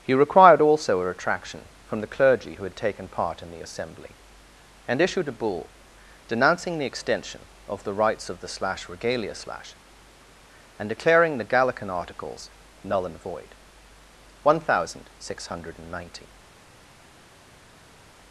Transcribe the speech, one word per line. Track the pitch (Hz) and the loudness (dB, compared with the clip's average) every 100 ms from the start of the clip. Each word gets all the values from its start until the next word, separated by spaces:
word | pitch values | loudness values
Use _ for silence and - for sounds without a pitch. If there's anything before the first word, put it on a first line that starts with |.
He | - | 2
required | 131 147 190 185 151 | 4 6 10 10 10
also | 151 151 - 95 | 6 4 2 0
a | |
retraction | 90 90 - 92 - - - - | 0 -4 -4 -4 -6 -16 -18 -20
from | - 113 | -8 -8
the | 104 | -6
clergy | - 135 127 - | 4 4 4 -2
who | 82 | -10
had | 95 | -10
taken | - 113 98 95 | -4 -6 -4 -10
part | - 90 82 | -4 -4 -6
in | 85 | -14
the | 82 | -14
Assembly, | 82 - 82 78 71 - - - - - - - - | -14 -12 -12 -12 -20 -20 -20 -20 -20 -20 -20 -18 -6
and | 123 | 0
issued | 175 - 147 | 0 0 -6
a | |
Bull | 120 113 87 - - - - - - - | -4 -4 -4 -10 -20 -20 -20 -20 -20 -6
denouncing | 117 139 175 185 165 | 2 4 2 -2 -6
the | 127 | -6
extension | - - 101 - - - - - | -6 -4 -4 -4 -16 -18 -20 -12
of | 101 | -8
the | 113 | -6
rights | 98 107 92 - | 0 0 0 -10
of | 90 | -12
the | 90 | -12
slash | - 98 90 - | -6 -6 -6 -10
Regalia | 90 117 123 95 | -6 -4 -4 -6
slash | 71 - 57 - - - - - - - - - - - - | -10 -14 -16 -16 -20 -20 -20 -20 -20 -20 -20 -20 -20 -20 -12
and | 104 | -8
declaring | 113 165 165 165 135 | -2 4 4 4 0
the | 101 | 0
Gallican | 127 131 - 101 | 2 2 -2 -6
Articles | 90 85 - 76 58 - - - - | -6 -8 -12 -12 -12 -18 -20 -20 -18
null | 98 101 | -4 -2
and | 90 80 | -2 -10
void | 98 82 - - - - - - - - - - | -12 -12 -14 -20 -20 -20 -20 -20 -20 -20 -20 0
(one | 147 160 | 2 2
thousand | 160 104 85 69 - - | 2 0 0 -10 -20 -20
six | - 95 - | -14 -12 -10
hundred | 87 82 80 | -10 -10 -14
ninety). | 82 87 87 - - - - - - - - - - - - - - - - - - - - - - | -12 -12 -12 -18 -20 -20 -20 -20 -20 -20 -20 -20 -20 -20 -20 -20 -20 -20 -20 -20 -20 -20 -20 -20 -20